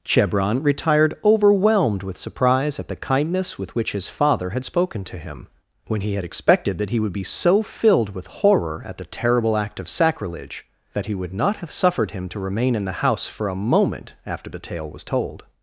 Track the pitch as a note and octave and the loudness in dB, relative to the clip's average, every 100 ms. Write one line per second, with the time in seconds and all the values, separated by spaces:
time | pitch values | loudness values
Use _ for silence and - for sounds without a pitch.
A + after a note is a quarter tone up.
0 | - - G2+ G2+ G2 A#2+ D3+ C#3+ D#3+ D3+ | 2 2 4 2 2 2 0 0 2 4
1 | D#3 - G#3 G#3+ G#3 G3+ G#3 G#3+ C3+ G2 | 2 2 2 4 4 4 4 4 2 0
2 | F#2+ F2+ - - B2+ C3 D3 C#3 F#2 F#2+ | -4 -8 -10 0 2 4 0 -4 -6 -8
3 | - C3+ D#3 F#3 F#3 - F#2 A#2+ A2 G2+ | 0 0 2 -2 -4 -6 -4 -2 -2 -4
4 | - - D3 G#2+ F2+ G#2+ - F3 F3+ G#2 | -6 0 2 2 0 -4 -2 -2 0 -4
5 | F#2 F2 D#2 C#2 G#1 _ _ _ - A2 | -8 -8 -10 -10 -14 _ _ _ -4 -2
6 | G#2 G2+ F2 - - F#3 - E2+ G#2 A#2 | 0 -2 -4 0 4 4 2 -2 -2 0
7 | G#2+ F#2+ F#2+ - F3 G3+ G#3 - A3+ D#3 | 0 -4 -6 0 2 2 0 2 4 4
8 | G#2 F#2 - - G3 F#3 E2 D#2 - F#2 | 2 -6 -10 2 4 4 2 -6 -8 -10
9 | F2+ - A#2+ B2 A2+ G#2+ G2+ - - - | -10 -2 2 2 2 0 -2 -6 -6 2
10 | D#3+ - F#2+ E2 C2+ - - _ _ G#2 | 0 0 -6 -6 -10 -14 -16 _ _ -4
11 | G2+ G2 F2+ F#2+ D#3 G#3+ E3+ - F3+ - | -2 -4 -4 0 -2 -2 -6 2 2 2
12 | G#2 F#2+ F2+ G#2 F#2+ G2+ B2+ A2+ F#2+ F#2 | -2 -2 -6 -6 -4 0 0 0 -2 0
13 | C#3 A2+ - - G#2 F#2 G#2+ E3+ E3+ D#2 | 0 0 -4 -4 -4 -2 2 2 2 -2
14 | - - - F2 E2 E2+ - F2 D#2 - | -10 -14 -8 -8 -8 -10 -8 -6 -6 -10
15 | - C3 E2 E2+ - _ | -4 -2 -2 -8 -18 _